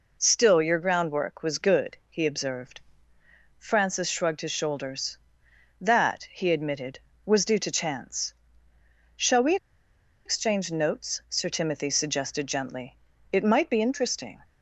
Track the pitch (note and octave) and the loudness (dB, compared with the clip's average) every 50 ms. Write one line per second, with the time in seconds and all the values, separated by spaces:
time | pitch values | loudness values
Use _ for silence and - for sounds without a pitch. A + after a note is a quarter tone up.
0 | _ _ _ _ - - - - A#3+ A3 F#3 D#3+ D#3+ D#3+ E3+ E3 D#3+ F#3+ F3+ F3 | _ _ _ _ 0 0 2 6 6 6 6 6 6 2 0 0 2 0 2 2
1 | E3+ D#3+ D3 D3 C#3 - _ - - D#3+ C#3+ - - G3 F#3 D3 A2+ - - _ | 0 0 -2 -2 -4 -4 _ -6 -6 -4 -4 0 2 4 4 4 2 -2 -10 _
2 | _ _ _ - D#3+ D3+ C#3+ - C#3 C3+ B2+ B2 B2 - - - - - - _ | _ _ _ -2 -2 -2 -2 -2 -6 -4 -6 -6 -10 -14 -18 -20 -20 -20 -20 _
3 | _ _ _ _ _ _ - _ _ _ _ _ - - A3+ G#3+ G3 F#3+ - - | _ _ _ _ _ _ -20 _ _ _ _ _ -4 0 2 2 2 2 -2 -4
4 | F3+ - - - F#3 E3 D#3 - E3+ D#3 - - E3 D3+ D3 C#3 C#3 C3+ C3+ C3+ | -4 -4 -2 0 0 -2 0 -2 -6 -6 -4 -2 -2 -2 -2 -4 -6 -8 -8 -8
5 | - - - _ _ _ _ _ _ _ _ _ _ _ _ _ F#3 G3+ A#3+ A3 | -8 -8 -10 _ _ _ _ _ _ _ _ _ _ _ _ _ 2 4 4 6
6 | E3 A#2+ - - - - - - F#3+ F3+ E3 D3 D3+ D3 C#3+ C#3 B2+ C3 C3 - | 4 2 0 -4 -14 -18 -8 -2 0 2 2 2 0 -4 -4 -6 -8 -12 -12 -14
7 | - _ _ _ _ F#3+ G#3+ G#3 F3 - A3 F#3+ - E3+ - - F3 D#3+ C#3+ A#2+ | -20 _ _ _ _ 2 2 2 4 2 0 0 0 -2 -4 -4 -4 -4 -6 -6
8 | - - - - - - _ _ _ _ _ - _ - _ _ _ _ _ _ | -10 -10 -8 -6 -6 -8 _ _ _ _ _ -20 _ -20 _ _ _ _ _ _
9 | _ _ _ - - - B3+ B3 B3 D4 F4+ G4 _ _ _ _ _ _ _ _ | _ _ _ -2 2 4 4 4 4 4 2 0 _ _ _ _ _ _ _ _
10 | _ _ _ _ _ - - - - A3+ G#3 G3 F3+ E3+ E3 D#3+ D3+ D#3 G3+ - | _ _ _ _ _ -8 -6 -2 0 0 0 0 -2 -4 -2 0 0 0 0 -4
11 | - - - - _ _ - - - F3 - - E3 D#3 D3 - D3 C#3+ - - | -6 -8 -8 -10 _ _ -6 -4 -4 -4 -2 -2 -2 -2 -2 -4 -4 -2 -2 -2
12 | D#3 D3+ - C#3+ C3+ - - D3 C#3+ C3+ - C#3 C3+ B2 A#2+ B2+ B2 B2+ _ _ | -2 0 -2 -4 -4 -4 -4 -6 -4 -2 -4 -4 -4 -6 -8 -10 -12 -12 _ _
13 | _ _ _ _ - _ - F#3+ F#3 G#3+ A3 C#4 E4 - B3 G#3+ G#3+ B3 C#4 - | _ _ _ _ -8 _ 0 2 4 4 4 4 2 2 0 0 2 0 0 -2
14 | B3+ - - - - G#2 - - - _ _ _ | -2 -4 -4 -8 -10 -16 -16 -20 -20 _ _ _